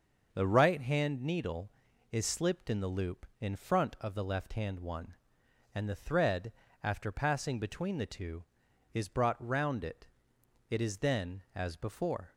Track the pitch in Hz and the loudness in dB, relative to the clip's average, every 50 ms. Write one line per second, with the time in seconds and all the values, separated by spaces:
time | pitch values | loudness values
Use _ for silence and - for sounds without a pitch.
0 | _ _ _ _ _ _ _ 101 95 95 101 123 143 175 180 143 127 123 147 147 | _ _ _ _ _ _ _ 0 2 6 8 8 8 8 4 0 -2 0 2 2
1 | 147 147 147 123 123 151 175 175 120 90 85 85 95 104 _ _ _ _ _ _ | 2 0 0 -2 -2 -2 -2 -2 -2 -2 -4 -4 -6 -10 _ _ _ _ _ _
2 | _ _ - 113 107 - - - 170 175 180 - _ - 113 101 95 92 92 98 | _ _ -2 -2 0 0 -2 2 2 2 2 0 _ -2 0 0 0 0 0 0
3 | 95 90 85 _ - - _ _ 110 98 98 - - - 185 185 160 - - - | 0 -2 -2 _ -12 -20 _ _ -4 -4 -4 -4 0 2 2 2 2 0 -4 -6
4 | - 107 95 104 98 95 95 92 - - - 113 107 101 95 87 87 87 85 82 | -8 -6 -4 -4 -2 0 -2 -2 -2 -4 -4 -2 -2 -2 -4 -6 -6 -6 -6 -6
5 | 82 87 - - _ _ _ _ _ _ _ _ _ _ _ 101 104 104 101 - | -8 -10 -16 -20 _ _ _ _ _ _ _ _ _ _ _ -4 -2 -2 -4 -4
6 | - - 143 175 170 117 95 90 92 113 - - - _ - _ - 107 101 - | -4 0 2 4 4 4 4 0 -2 -8 -14 -14 -20 _ -16 _ -2 -2 -2 -2
7 | - 110 - - 143 151 147 131 - 151 127 113 110 107 - - 170 196 196 151 | -4 -6 -2 0 0 0 0 0 -2 -4 -2 -2 -2 -4 -4 -4 -4 -2 -2 -2
8 | 104 - - - 92 82 82 82 85 _ _ _ _ _ _ _ _ _ _ 117 | -4 -4 -4 -8 -6 -6 -6 -8 -12 _ _ _ _ _ _ _ _ _ _ -4
9 | 107 - _ 127 120 117 110 - 123 117 131 139 147 147 135 110 80 80 - _ | -4 -2 _ 2 2 2 2 -2 -4 -2 0 0 2 0 0 -2 -4 -6 -8 _
10 | - - _ _ _ _ _ _ _ _ _ _ _ _ 117 110 117 110 101 98 | -18 -20 _ _ _ _ _ _ _ _ _ _ _ _ 0 0 0 0 0 0
11 | - 143 135 110 90 87 92 98 - _ _ 98 92 87 82 - - 107 - - | 2 2 2 2 0 -2 -6 -10 -12 _ _ -2 -2 -2 -2 -4 -6 -6 -4 -2
12 | 175 175 135 - 90 - _ | -2 -2 -2 -2 -6 -10 _